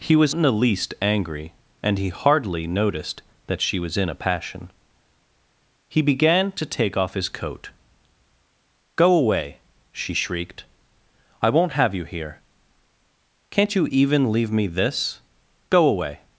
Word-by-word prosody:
He 160 - +4
was 155 -1 +4
in 165 +1 -1
the 140 -4 +5
least 110 -4 0
angry, 85 -6 -2 0.3
and 100 -1 +1
he 95 -1 -2
hardly 100 - +1
noticed 90 -2 -3 0.2
that - - -4
she 90 - 0
was 85 0 -5
in 95 -3 0
a 80 - -6
passion. - - -5 1.2
He 155 - +2
began 160 +7 +3
to 160 - -4
take 110 -9 -2
off 95 0 -1
his 95 -2 -2
coat. - - -9 1.2
"Go 175 +2 +6
away," 115 - +1 0.3
she - - -6
shrieked. 85 -1 -4 0.8
"I 110 - +5
won't 165 +4 +2
have 135 -7 +2
you 90 -3 -5
here. 80 -3 -9 1.1
Can't 205 +1 +2
you 190 - +2
even 135 -2 +3
leave 110 0 0
me 105 -2 +1
this? 90 +2 -1 0.5
Go - - +6
away." 70 0 -3
105 Hz, 145 wpm, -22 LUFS, 90-150 Hz, 1.2 s, Go